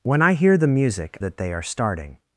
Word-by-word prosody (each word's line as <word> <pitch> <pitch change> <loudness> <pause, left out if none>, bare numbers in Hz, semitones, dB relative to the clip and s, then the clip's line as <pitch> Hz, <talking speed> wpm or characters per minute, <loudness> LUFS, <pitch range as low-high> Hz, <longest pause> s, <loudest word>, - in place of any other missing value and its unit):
When 145 +5 +2
I 175 +3 +6
hear 190 +2 +4
the 160 -3 +2
music 125 - -1
that 95 -3 -8
they 90 -2 -6
are 85 0 -7
starting. 85 - -5
110 Hz, 230 wpm, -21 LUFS, -, -, I